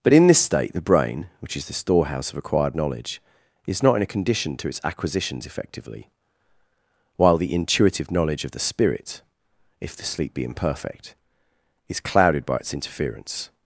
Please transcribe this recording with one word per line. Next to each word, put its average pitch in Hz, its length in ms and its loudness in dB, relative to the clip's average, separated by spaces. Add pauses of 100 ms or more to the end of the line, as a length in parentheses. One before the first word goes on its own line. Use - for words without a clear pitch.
But 131 100 6
in 170 160 10
this 170 100 8
state 65 340 0
the 90 80 -4
brain, 76 460 2 (140)
which - 160 -10
is 69 100 -8
the - 80 -12
storehouse 71 580 0
of 69 60 -8
acquired 73 380 -2
knowledge, 69 460 -6 (460)
is 98 160 -2
not 127 140 4
in 104 60 0
a - 100 -4
condition 90 440 -2
to 73 120 -6
its - 160 -8
acquisitions 78 600 -6
effectively; - 640 -12 (1080)
while 87 200 6
the 80 160 -2
intuitive 87 560 0
knowledge 80 360 -2
of - 80 -8
the - 120 -8
spirit, - 580 -2 (580)
if - 160 -12
the - 80 -16
sleep - 300 -6
be 64 100 -4
imperfect, - 720 -6 (720)
is - 100 -8
clouded 82 480 4
by 65 120 -2
its - 180 -8
interference. - 760 -8 (160)